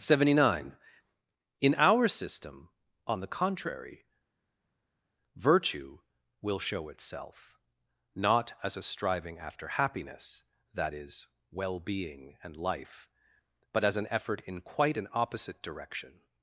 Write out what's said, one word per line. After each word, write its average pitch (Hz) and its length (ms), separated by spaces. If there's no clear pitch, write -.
Seventy 143 440
nine, 76 300
In 139 180
our 214 300
system, 76 640
on 110 140
the 95 140
contrary, 80 720
virtue 90 640
will 101 180
show 85 300
itself, - 720
not 107 480
as 98 160
a 92 40
striving 85 560
after 80 380
happiness, - 680
that 78 220
is, 73 320
well 92 300
being 82 640
and 80 120
life, 82 540
but 107 120
as 101 120
an 107 160
effort 110 340
in 92 160
quite 147 340
an 98 160
opposite - 520
direction. 76 560